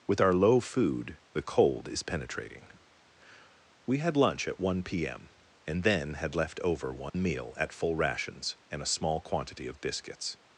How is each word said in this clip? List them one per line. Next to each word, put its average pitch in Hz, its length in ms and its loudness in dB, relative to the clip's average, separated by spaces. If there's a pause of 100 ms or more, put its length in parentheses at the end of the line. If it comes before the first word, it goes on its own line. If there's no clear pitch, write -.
With 101 140 4
our 95 120 8
low 104 260 8
food 71 580 0 (160)
the 80 80 -2
cold 71 460 2
is - 160 -6
penetrating. - 640 -8 (1160)
We 135 140 2
had 156 180 2
lunch 113 300 4
at - 120 -6
one 92 240 2
P 85 240 -2
M, - 220 -10 (380)
and 85 160 -2
then 78 320 2
had 76 200 -6
left 80 260 -2
over 73 320 0
one 69 280 -6
meal 65 360 -2
at 76 160 -2
full 82 220 0
rations - 600 -2 (140)
and 73 100 -6
a - 120 -2
small 80 260 -2
quantity 73 480 -6
of 65 140 -12
biscuits. - 580 -8 (180)